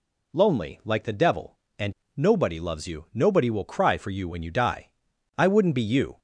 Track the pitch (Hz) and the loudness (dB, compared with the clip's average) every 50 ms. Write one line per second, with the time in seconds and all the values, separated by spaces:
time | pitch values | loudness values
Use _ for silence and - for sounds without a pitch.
0 | _ _ _ _ _ _ - 151 196 220 160 110 80 69 - _ _ 107 110 107 | _ _ _ _ _ _ 2 2 4 4 4 0 -2 -6 -10 _ _ -2 -2 -2
1 | - - 104 101 165 170 113 80 - - _ _ _ _ _ - 107 104 - _ | -2 -6 0 2 2 2 2 0 -8 -14 _ _ _ _ _ -8 -8 -8 -8 _
2 | _ _ _ 139 139 196 233 196 131 95 85 80 82 87 80 80 80 90 82 73 | _ _ _ 0 2 2 4 2 2 -2 -2 -4 -6 -6 -6 -6 -8 -10 -10 -12
3 | - _ - 110 143 208 196 175 127 120 110 101 90 - - - 190 151 92 80 | -12 _ -2 0 0 4 4 4 2 2 -2 -2 -6 -6 -2 0 2 2 0 0
4 | - 104 95 98 92 85 87 85 82 85 82 123 123 104 - - - _ _ _ | -4 -8 -6 -6 -6 -6 -6 -8 -10 -4 -2 0 0 0 -2 -6 -12 _ _ _
5 | _ _ _ _ _ _ _ - 156 190 196 220 196 175 139 127 117 101 123 135 | _ _ _ _ _ _ _ 0 0 4 4 4 2 2 0 0 -2 0 0 0
6 | 107 - - _ | 0 -2 -6 _